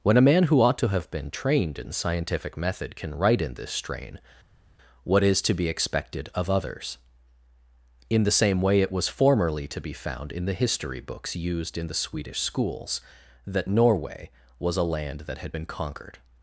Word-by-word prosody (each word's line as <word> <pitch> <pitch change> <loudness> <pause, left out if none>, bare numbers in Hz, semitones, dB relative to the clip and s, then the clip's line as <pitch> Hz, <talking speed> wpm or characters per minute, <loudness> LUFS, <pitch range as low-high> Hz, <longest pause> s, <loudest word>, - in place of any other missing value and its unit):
When 105 +4 +6
a 125 +2 +9
man 170 +6 +7
who 155 -5 +6
ought 125 +2 +5
to 120 - +2
have 95 -5 -2
been - - -6
trained 95 - 0
in - - -10
scientific 85 0 -3
method - - -4
can 75 - -8
write 105 +9 +4
in 60 - -3
this - - -10
strain, - - -6 0.8
what 100 +7 +4
is 100 -1 +5
to 110 - +3
be 85 -1 -1
expected 80 - -2
of 90 0 -3
others? 95 -9 -2 1.1
In 110 - +4
the 105 - +3
same 100 -3 +5
way 100 +1 +5
it 95 -1 +1
was 95 -1 +1
formerly 85 - +3
to - - -7
be - - -8
found 70 +4 -8
in 90 +4 -5
the 95 +1 -1
history 120 +4 -1
books - - -8
used 85 -1 -4
in 85 -1 -4
the 75 - -1
Swedish - - -5
schools - - -2 0.5
that 95 -2 -2
Norway 105 -6 +2 0.3
was 85 0 -1
a 90 - +2
land 75 -3 -4
that - - -8
had - - -10
been 80 0 -7
conquered. 75 -2 -8
90 Hz, 190 wpm, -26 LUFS, 80-105 Hz, 1.1 s, a